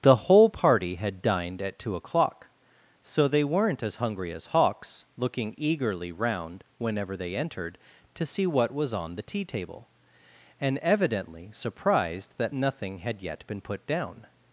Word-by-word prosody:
The 135 Hz, -1 st, +11 dB
whole 195 Hz, -, +9 dB
party 90 Hz, -, +3 dB
had 95 Hz, 0 st, -5 dB
dined 95 Hz, -3 st, 0 dB
at 95 Hz, -1 st, -5 dB
two -, -, -5 dB
o'clock, -, -, 0 dB, 0.6 s
so 150 Hz, -2 st, +3 dB
they 150 Hz, +1 st, +3 dB
weren't 180 Hz, -, +1 dB
as 110 Hz, -, -3 dB
hungry 105 Hz, -7 st, -3 dB
as -, -, -9 dB
hawks, -, -, +1 dB
looking 120 Hz, -3 st, -3 dB
eagerly 120 Hz, -, -1 dB
round, 95 Hz, -3 st, -3 dB, 0.2 s
whenever 105 Hz, -4 st, -3 dB
they 90 Hz, 0 st, -6 dB
entered, 110 Hz, -, -5 dB, 0.4 s
to 165 Hz, -, -2 dB
see 190 Hz, +6 st, 0 dB
what 125 Hz, -9 st, +2 dB
was 145 Hz, -4 st, -2 dB
on 85 Hz, -5 st, -5 dB
the -, -, -6 dB
tea 200 Hz, -1 st, -5 dB
table, 95 Hz, -, -8 dB, 0.7 s
and 135 Hz, 0 st, 0 dB
evidently 110 Hz, -, 0 dB
surprised 90 Hz, -3 st, -1 dB
that 120 Hz, +3 st, -2 dB
nothing 130 Hz, -8 st, -3 dB
had 110 Hz, 0 st, -6 dB
yet 85 Hz, -5 st, -9 dB
been 105 Hz, -2 st, -7 dB
put -, -, -8 dB
down. -, -, -4 dB
110 Hz, 160 wpm, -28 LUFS, 95-140 Hz, 0.7 s, The